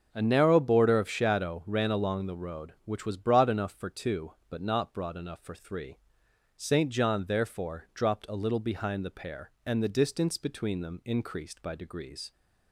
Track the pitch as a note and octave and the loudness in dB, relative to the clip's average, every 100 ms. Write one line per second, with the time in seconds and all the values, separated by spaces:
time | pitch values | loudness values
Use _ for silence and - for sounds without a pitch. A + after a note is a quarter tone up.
0 | _ A2 A2 B2+ D#3 E3 B2+ A#2 A2+ A2+ | _ -2 2 6 8 6 6 6 6 4
1 | G#2 - A2+ G#2 F2+ E2+ F#2 G#2 A2 G#2 | 2 0 2 2 0 -6 -2 0 2 0
2 | G2 F#2+ F#2+ F2 F2 D#2+ D#2 _ - G#2+ | 0 -2 -4 -6 -8 -8 -12 _ -8 -6
3 | A2 G2 A#2 A#2+ B2+ G#2+ G2 - G2 - | -6 -4 4 6 6 2 -2 -6 -12 -6
4 | B2 F#2 D#2 _ _ E2 G2 A2+ F#2 - | -2 -2 -6 _ _ -8 -2 -2 -2 -6
5 | F2 E2+ F2 E2 - E2 - F#2+ C2+ - | -8 -8 -12 -12 -14 -18 -10 -10 -10 -14
6 | _ _ _ _ _ _ - C#3+ D3+ A#2+ | _ _ _ _ _ _ 0 2 2 2
7 | A#2 G#2+ F#2 G#2 A2+ - E2+ D#2+ - - | 2 0 0 0 0 -4 -8 -8 -14 0
8 | A2+ G#2+ - G#2 A2 A#2 A2+ G2 G#2 G2 | 0 0 -4 -4 -2 0 -2 -4 -4 -4
9 | F#2 - F2 C#2 C#2+ _ - A#2 A2 G#2+ | -6 -8 -12 -12 -14 _ -4 0 0 2
10 | C#3 - E3 - C#3+ - A2 F#2 E2+ F2 | 2 2 -2 -2 -8 -4 -4 -2 -4 -8
11 | - A#2 A2 E2+ D#2 - E2+ E2 F2 F2 | -2 -2 -2 -8 -10 -10 -8 -8 -10 -10
12 | C2+ - - _ _ _ _ | -10 -12 -16 _ _ _ _